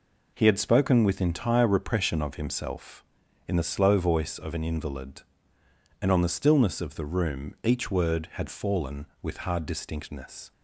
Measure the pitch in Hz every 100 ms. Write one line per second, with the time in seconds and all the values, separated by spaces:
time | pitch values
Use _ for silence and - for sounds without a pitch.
0 | _ _ _ - 110 98 - 120 135 123
1 | 104 92 90 85 120 120 117 98 - 113
2 | - 80 76 69 73 - 67 65 - -
3 | _ _ _ _ - 87 - - 98 101
4 | 87 82 76 - 80 82 80 82 76 67
5 | 67 73 _ _ _ _ _ _ _ _
6 | 95 90 87 - 147 156 104 - 78 -
7 | 73 90 85 69 71 - 113 123 - 95
8 | 85 82 78 - 82 - 101 98 67 71
9 | 73 _ 82 - 90 87 80 80 - 76
10 | - 71 - - - _